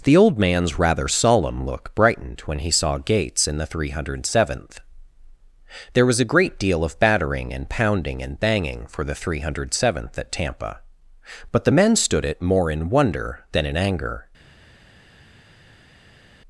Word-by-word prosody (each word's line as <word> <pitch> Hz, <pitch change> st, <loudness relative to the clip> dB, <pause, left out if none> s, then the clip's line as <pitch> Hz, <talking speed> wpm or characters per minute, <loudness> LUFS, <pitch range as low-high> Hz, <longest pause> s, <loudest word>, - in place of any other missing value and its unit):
The 145 Hz, +3 st, +7 dB
old 215 Hz, -, +6 dB
man's 90 Hz, -5 st, +1 dB
rather 85 Hz, -2 st, +1 dB
solemn 60 Hz, +1 st, +3 dB
look 65 Hz, -1 st, -9 dB
brightened 60 Hz, -2 st, +1 dB
when 75 Hz, -2 st, -7 dB
he 85 Hz, +2 st, -6 dB
saw 75 Hz, -2 st, +3 dB
Gates 90 Hz, -, +1 dB
in 75 Hz, -1 st, -5 dB
the 80 Hz, 0 st, -5 dB
three 75 Hz, -3 st, -6 dB
hundred 70 Hz, -2 st, -8 dB
seventh. -, -, -1 dB, 1.1 s
There 125 Hz, 0 st, +5 dB
was 125 Hz, 0 st, +3 dB
a 130 Hz, +1 st, 0 dB
great 180 Hz, +2 st, +3 dB
deal 90 Hz, -5 st, 0 dB
of 80 Hz, 0 st, -6 dB
battering 70 Hz, -, +2 dB
and 65 Hz, +1 st, -9 dB
pounding 90 Hz, -, -2 dB
and 70 Hz, +2 st, -10 dB
banging 90 Hz, -, -1 dB
for -, -, -8 dB
the -, -, -6 dB
three 75 Hz, -, -5 dB
hundred 70 Hz, -4 st, -7 dB
seventh -, -, -1 dB
at -, -, -9 dB
Tampa, -, -, -7 dB, 0.7 s
but -, -, +1 dB
the -, -, +4 dB
men 215 Hz, +5 st, +6 dB
stood 205 Hz, -, +3 dB
it 75 Hz, +4 st, -5 dB
more 90 Hz, -2 st, +1 dB
in 80 Hz, +2 st, -4 dB
wonder 135 Hz, -, 0 dB
than 80 Hz, -, 0 dB
in 70 Hz, -, -5 dB
anger. 95 Hz, -1 st, -3 dB
80 Hz, 165 wpm, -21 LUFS, 70-105 Hz, 1.1 s, The